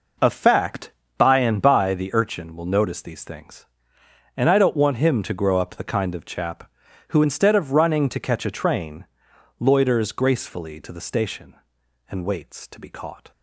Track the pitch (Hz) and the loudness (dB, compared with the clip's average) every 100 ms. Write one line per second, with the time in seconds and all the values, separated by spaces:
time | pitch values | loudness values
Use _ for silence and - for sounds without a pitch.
0 | _ _ 123 - 233 202 87 - - _ | _ _ 0 2 2 2 0 -8 -18 _
1 | _ _ 123 135 120 107 139 127 95 90 | _ _ 4 4 2 4 4 4 2 -2
2 | 95 113 113 - 82 82 85 98 101 - | 0 0 0 -6 -12 -8 0 0 0 -4
3 | 85 80 - 78 78 - _ _ _ _ | -12 -16 -12 -14 -14 -20 _ _ _ _
4 | _ _ _ - 131 202 185 151 143 117 | _ _ _ -2 2 4 4 4 0 2
5 | 160 123 95 92 98 92 90 - - 107 | 2 2 -2 0 2 2 0 -6 -4 -2
6 | 95 87 - - 85 85 - _ _ _ | -2 -6 -8 -8 -6 -8 -18 _ _ _
7 | _ 156 147 - 202 214 143 143 165 156 | _ 2 2 2 4 4 2 2 4 2
8 | 143 - - 120 107 - 180 120 78 78 | 0 -2 -4 -2 -2 -2 -2 -2 -4 -12
9 | - _ _ _ _ _ 120 139 131 120 | -18 _ _ _ _ _ 2 4 4 2
10 | 104 - 131 127 - 92 80 76 - 85 | 0 0 0 0 -4 -10 -10 -12 -12 -14
11 | - 120 110 - 78 - _ _ _ _ | -6 -4 -4 -6 -16 -20 _ _ _ _
12 | _ 95 90 92 73 - - - - - | _ -6 -4 -4 -8 -20 -18 -18 -16 -12
13 | 80 - - _ | -14 -14 -20 _